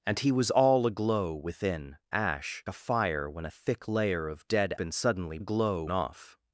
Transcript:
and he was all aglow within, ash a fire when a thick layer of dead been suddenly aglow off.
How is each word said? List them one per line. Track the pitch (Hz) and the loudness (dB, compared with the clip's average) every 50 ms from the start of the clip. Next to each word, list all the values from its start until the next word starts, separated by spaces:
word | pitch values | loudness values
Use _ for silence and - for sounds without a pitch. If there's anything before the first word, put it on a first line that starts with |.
| _ | _
and | 104 107 - | -2 -2 2
he | 131 143 | 2 2
was | 131 127 123 117 | 4 4 2 4
all | 117 127 135 135 131 127 120 | 4 6 6 6 6 6 4
aglow | 120 101 107 107 110 110 107 95 85 80 | 2 0 2 0 2 2 2 0 -2 -4
within, | 76 73 87 87 - 104 98 87 78 71 69 69 - _ _ | -4 -6 -8 -6 -2 -2 -2 -2 -2 -6 -10 -14 -18 _ _
ash | - 104 110 92 76 71 73 - - - _ - | -2 0 0 0 -2 -4 -6 -10 -10 -8 _ -10
a | 92 | -10
fire | - - - 123 117 107 90 78 73 71 73 | -10 -4 -2 0 2 2 2 0 -2 -4 -4
when | 76 82 80 | -6 -6 -8
a | 78 | -8
thick | - - _ - 120 - - | -10 -6 _ -4 -4 -2 -4
layer | - 107 110 107 101 90 85 80 78 | -2 0 0 2 2 0 0 -2 -4
of | 78 73 - | -6 -8 -4
dead | _ 110 107 101 92 - | _ 0 2 2 0 -2
been | - 90 82 | -4 -4 -6
suddenly | - - - 123 107 92 87 80 80 80 | -4 0 0 0 0 0 -4 -6 -6 -8
aglow | - - 107 110 110 107 98 85 80 78 | -6 -2 0 0 2 2 0 -2 -2 -2
off. | 90 95 78 - - - - - - _ _ _ | 0 -2 -2 -2 -6 -14 -20 -20 -20 _ _ _